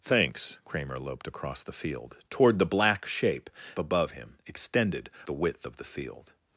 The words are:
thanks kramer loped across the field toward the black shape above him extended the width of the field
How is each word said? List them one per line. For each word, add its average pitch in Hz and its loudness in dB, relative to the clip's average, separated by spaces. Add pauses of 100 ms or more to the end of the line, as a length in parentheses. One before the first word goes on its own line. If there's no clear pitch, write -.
thanks 90 0
kramer 67 -6
loped 67 -8
across 69 -8
the - -10
field 64 -8 (120)
toward 120 6
the 95 6
black 101 2
shape - -2 (280)
above 82 0
him 58 -18
extended - -2 (120)
the 76 -6
width 76 -2
of 64 -10
the - -14
field - -12 (220)